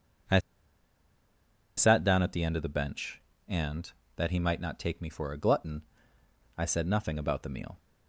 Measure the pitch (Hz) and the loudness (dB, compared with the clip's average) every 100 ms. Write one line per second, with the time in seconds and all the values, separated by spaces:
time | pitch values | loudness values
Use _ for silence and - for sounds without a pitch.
0 | _ _ - 95 - _ _ _ _ _ | _ _ 2 2 2 _ _ _ _ _
1 | _ _ _ _ _ _ _ - 110 110 | _ _ _ _ _ _ _ 2 4 6
2 | 92 92 87 87 82 82 76 73 71 - | 6 4 2 0 0 0 -2 -4 -4 -6
3 | - - _ _ - 90 76 76 - - | -12 -14 _ _ -4 -2 -2 -4 -8 -16
4 | _ - 85 87 87 85 87 - 85 - | _ -4 -2 2 2 0 -4 -4 -6 -4
5 | 80 - 73 73 104 139 80 76 - _ | -8 -6 -6 0 2 2 0 -8 -10 _
6 | _ _ _ _ _ - 87 85 82 104 | _ _ _ _ _ -6 -2 0 2 0
7 | - 76 73 69 69 64 50 - _ _ | 0 -2 -2 -2 -4 -8 -8 -14 _ _